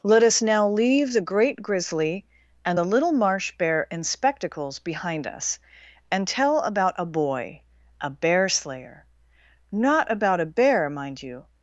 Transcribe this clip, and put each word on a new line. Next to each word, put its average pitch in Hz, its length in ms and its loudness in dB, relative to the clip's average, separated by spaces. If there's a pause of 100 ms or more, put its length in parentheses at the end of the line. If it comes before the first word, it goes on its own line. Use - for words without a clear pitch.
Let 220 200 6
us 226 180 4
now 214 260 4
leave 247 460 2
the 226 80 2
great 214 400 0
grizzly 175 640 -4 (400)
and 175 140 0
the 175 80 2
little 262 260 2
marsh 196 460 0
bear 160 340 0
in 165 140 -8
spectacles 160 720 -4
behind 160 480 -6
us - 320 -8 (500)
and 196 160 0
tell 285 360 0
about 190 360 0
a 175 80 -4
boy, 143 580 -4 (360)
a 143 100 -6
bear 170 380 2
slayer; 131 580 -8 (680)
not 269 360 2
about 202 300 0
a 160 60 0
bear, 208 440 2
mind 139 320 -8
you. 127 220 -12 (200)